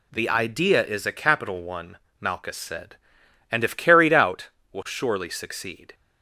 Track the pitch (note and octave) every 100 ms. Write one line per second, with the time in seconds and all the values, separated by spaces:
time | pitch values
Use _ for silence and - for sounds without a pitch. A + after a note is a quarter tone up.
0 | _ A2+ A#2 A2+ A2+ A2+ F#3+ D3 - G#2
1 | G#2 - D3+ D3+ G#2+ F2+ F2 F2 E2+ F2
2 | _ _ G2+ F2 - - - E2 - -
3 | _ _ _ _ _ A#2 A2+ - - E3+
4 | D#3+ D#3 F#2 F#2 - _ _ F#2+ - -
5 | B2+ G2+ F2 - - - G2 D#2+ - _
6 | _ _